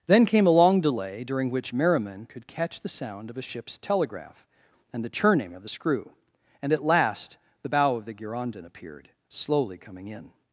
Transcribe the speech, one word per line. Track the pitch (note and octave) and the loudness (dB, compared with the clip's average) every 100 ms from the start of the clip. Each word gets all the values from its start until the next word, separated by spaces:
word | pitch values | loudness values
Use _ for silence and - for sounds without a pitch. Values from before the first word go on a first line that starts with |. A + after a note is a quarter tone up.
| - | 6
Then | G#3 | 6
came | A#3 A3 F#3+ | 6 6 6
a | E3 | 8
long | F3 F#3+ | 6 6
delay | D#3 A#2 F#2+ G#2 | 2 0 -4 -8
during | B2 C3 C3 | -4 -2 -2
which | C3 B2+ | -4 -4
Merriman | B2 E3+ D#3+ G2+ G2 | 0 2 2 -2 -10
could | A#2 B2 - | -14 -18 -14
catch | - E3 - | -8 -8 -6
the | - | -12
sound | - A#2+ G2+ A2 | -10 -10 -10 -10
of | A#2+ | -12
a | |
ship's | B2+ A#2+ - - | -10 -12 -12 -14
telegraph | - G3 C#3 F#2+ D2+ - _ _ _ _ _ | -2 0 0 -4 -14 -20 _ _ _ _ _
and | A#2+ | -8
the | A2+ | -8
churning | - G#3 F3+ F2+ | 2 4 4 0
of | F2+ | -12
the | G#2 | -14
screw, | - E3 B2+ F2 _ _ _ _ _ | -6 -2 -2 -4 _ _ _ _ _
and | C#3 | 0
at | D3 | 0
last | D3+ E3+ A#2+ G2+ - - _ _ | 4 4 4 -2 -12 -18 _ _
the | B2+ | -2
bow | C#3+ C#3+ A#2+ | 2 2 0
of | G#2+ | -6
the | |
Girondin | G#2 G#2+ A#2 B2 G#2 | -10 -8 -6 -6 -8
appeared, | E2+ - E2+ D2 _ _ _ | -16 -16 -16 -16 _ _ _
slowly | - - D3 A2+ F2+ | -12 0 0 0 -6
coming | - F#2 G2 | -14 -14 -12
in. | A2 - _ _ | -12 -16 _ _